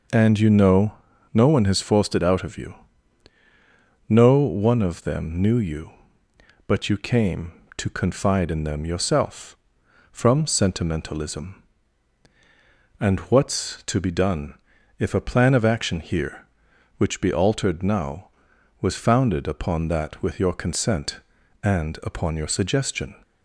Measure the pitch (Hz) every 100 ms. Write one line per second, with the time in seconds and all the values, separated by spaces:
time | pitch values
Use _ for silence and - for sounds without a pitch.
0 | _ 113 110 104 110 104 98 95 104 -
1 | _ _ _ 110 127 156 98 92 - 104
2 | 98 101 85 92 87 - - - _ _
3 | _ _ _ _ _ _ _ _ _ _
4 | - 113 120 143 135 92 107 120 92 82
5 | - 78 80 85 101 120 92 76 82 -
6 | _ _ _ _ _ _ - 101 - 104
7 | - 120 104 80 85 - _ - - -
8 | 90 - 101 95 82 80 76 76 80 85
9 | - 147 - - - - _ _ _ _
10 | _ - 117 139 156 - 98 - 85 80
11 | - 78 76 76 85 - _ _ _ _
12 | _ _ _ _ _ _ _ _ _ _
13 | 101 92 - 123 139 - - - - 101
14 | 92 85 92 85 73 - _ _ _ _
15 | 107 98 - 123 127 135 110 113 - 85
16 | - 87 69 - _ _ _ _ _ _
17 | 101 - 95 76 98 107 101 82 92 104
18 | 71 78 - _ _ _ _ _ 95 -
19 | - 120 131 76 76 - - 82 80 82
20 | 76 - 92 - 92 - 87 - - 87
21 | 71 - _ _ _ _ 104 95 78 -
22 | - - 82 80 76 - 95 139 131 -
23 | 65 - _ _